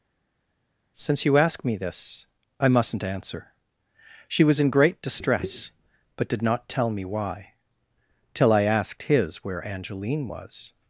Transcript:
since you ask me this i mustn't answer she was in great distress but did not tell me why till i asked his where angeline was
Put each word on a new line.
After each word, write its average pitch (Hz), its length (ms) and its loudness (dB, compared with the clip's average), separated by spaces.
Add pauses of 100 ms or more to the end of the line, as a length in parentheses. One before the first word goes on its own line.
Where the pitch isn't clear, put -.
(960)
since - 300 -2
you 143 120 4
ask 160 280 2
me 117 100 0
this - 500 -8 (340)
i 135 80 4
mustn't 123 360 2
answer 95 500 -6 (720)
she - 160 2
was 147 160 4
in 143 100 4
great 139 340 2
distress - 680 -2 (460)
but - 120 -2
did 107 140 -2
not 113 260 0
tell 117 220 -2
me 101 140 -6
why 98 500 -8 (800)
till 120 180 6
i 107 100 6
asked 104 420 -2
his 107 340 2
where 90 280 -8
angeline 104 600 -6
was - 460 -10 (160)